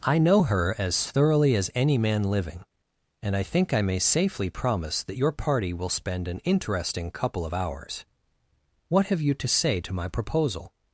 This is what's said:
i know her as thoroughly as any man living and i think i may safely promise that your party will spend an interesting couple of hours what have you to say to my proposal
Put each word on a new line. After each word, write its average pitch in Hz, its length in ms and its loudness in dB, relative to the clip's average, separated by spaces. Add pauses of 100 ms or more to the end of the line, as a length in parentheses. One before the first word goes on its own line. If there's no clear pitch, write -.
i 143 140 2
know 175 260 6
her 95 360 2
as 92 320 -2
thoroughly 147 440 4
as 98 200 0
any 139 240 2
man 107 240 2
living 95 420 -2 (560)
and 98 160 0
i 98 60 0
think 180 280 0
i 110 120 2
may 95 160 0
safely 101 500 0
promise 92 540 -4
that 101 160 -10
your 143 160 0
party 110 400 -2
will 90 160 -4
spend 92 400 -4
an 90 160 -6
interesting 95 680 -2
couple 95 340 -4
of 82 100 -4
hours 87 520 -6 (840)
what 190 180 4
have 180 140 0
you 143 140 2
to 131 140 -6
say 110 320 0
to - 120 -8
my 90 160 -4
proposal 113 680 -4 (180)